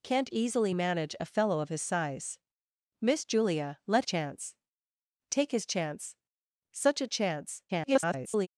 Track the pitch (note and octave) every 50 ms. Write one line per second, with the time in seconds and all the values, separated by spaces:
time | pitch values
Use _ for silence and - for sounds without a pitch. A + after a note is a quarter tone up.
0 | - - B3+ C4 C4+ - - A3+ A3+ A#3+ - B3 A3 G3 F3+ F3+ F3 F3+ F3+ E3+
1 | D#3 D3+ - - D#3+ - - G#3+ G#3+ G#3+ F3+ D#3 D3+ - D#3+ D3+ - - F#3+ F3
2 | D#3+ D3 C3+ - - - - _ _ _ _ _ _ _ _ _ _ _ _ _
3 | A3 A#3 D4 D4+ - - - A3 A3+ G3+ E3 D3+ D3 C#3+ D3 _ _ - G#3 B3
4 | C4 - - E3+ D3+ C#3+ C#3+ - - - - _ _ _ _ _ _ _ _ _
5 | _ _ _ _ _ _ - C#4 C#4+ - - A3+ - - - F#3+ E3 D3+ D3 -
6 | - - - _ _ _ _ _ _ _ _ _ _ _ _ - - C#4 D4 -
7 | C#4 A3+ - - G#3+ F#3 D#3+ D3 - - - - _ _ G3 E3+ D3+ - C4+ C4+
8 | - E3+ - C3+ B2+ - - G#3+ F#3+ - _